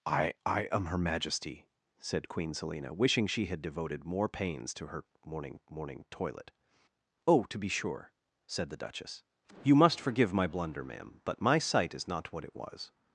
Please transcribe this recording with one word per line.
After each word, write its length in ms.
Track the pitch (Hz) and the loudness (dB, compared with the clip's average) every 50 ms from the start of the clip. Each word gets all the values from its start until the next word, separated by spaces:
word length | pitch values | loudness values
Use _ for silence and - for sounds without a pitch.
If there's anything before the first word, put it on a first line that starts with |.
| _ | _
"I 280 | 80 76 - 80 82 - _ _ | 2 2 2 2 0 -2 _ _
I 220 | - - - 107 - | 0 0 0 0 0
am 140 | - 104 95 | 0 0 0
her 120 | 80 90 | 0 2
Majesty!" 680 | 90 87 85 82 82 - 78 - - - 78 67 69 _ _ _ _ _ _ _ _ | 2 2 2 2 0 -2 -2 -4 -4 -6 -8 -10 -12 _ _ _ _ _ _ _ _
said 280 | - - - 80 - | -6 -4 -4 -4 -4
Queen 260 | - - 90 82 80 78 | -4 -6 -4 -4 -4 -4
Selina, 400 | - - 80 80 78 69 64 73 | -6 -6 -6 -6 -6 -8 -8 0
wishing 340 | 90 120 139 - 127 107 | 2 2 4 4 2 2
she 180 | 95 - 117 104 | 0 0 -2 -2
had 160 | 85 90 80 | -2 -4 -6
devoted 420 | 73 85 73 82 80 78 78 71 69 | -6 -6 -4 -4 -4 -4 -4 -6 -6
more 240 | 82 87 95 104 | -4 -2 0 0
pains 460 | 104 - - 101 90 80 65 58 - - | -2 -2 -4 -4 -4 -4 -6 -8 -10 -10
to 120 | - 82 | -10 -10
her 180 | 71 - 76 - _ _ _ _ | -10 -10 -12 -12 _ _ _ _
morning 360 | 80 78 78 71 67 - - _ _ | -10 -8 -8 -8 -10 -12 -16 _ _
morning 360 | 78 78 76 71 65 - - _ | -10 -8 -8 -8 -8 -12 -14 _
toilet. 420 | - - 92 76 - - - - _ _ _ _ _ _ _ _ _ _ _ _ _ _ _ | -6 -4 -4 -4 -4 -8 -16 -18 _ _ _ _ _ _ _ _ _ _ _ _ _ _ _
"Oh, 180 | - 175 131 95 | 6 6 6 4
to 140 | - - | 0 -6
be 100 | 104 101 | -6 -4
sure," 440 | 98 - - - 95 69 - - - _ _ _ _ _ _ _ | -4 -4 -2 -4 -4 -6 -6 -10 -18 _ _ _ _ _ _ _
said 240 | - - - 87 71 | -8 -4 -4 -4 -4
the 60 | 73 | -6
Duchess. 480 | 73 - - - - - - - - _ _ _ _ _ _ - - - | -10 -10 -10 -10 -10 -12 -12 -14 -16 _ _ _ _ _ _ -20 -2 6
"You 100 | 135 143 | 8 10
must 260 | 143 160 165 - - | 10 10 8 6 2
forgive 320 | - 139 113 117 120 92 | -2 -2 4 4 4 4
my 140 | 92 98 92 | 6 2 2
blunder, 380 | 85 82 90 85 80 73 71 67 | 2 0 -2 -2 -2 -4 -6 -8
Ma'am, 380 | 65 57 - - - - - _ | -8 -10 -12 -14 -16 -18 -8 _
but 180 | - - - | -6 -4 0
my 160 | 98 117 147 | 4 4 4
sight 360 | 160 - - - 123 90 80 - | 4 2 2 2 2 2 2 -2
is 120 | 69 - | -8 -6
not 260 | - 90 80 - - | -4 -4 -4 -4 -6
what 120 | - 82 76 | -8 -8 -10
it 100 | 67 _ | -10 _
was." 380 | 57 55 - - - - - _ _ _ _ | -12 -12 -12 -12 -14 -16 -18 _ _ _ _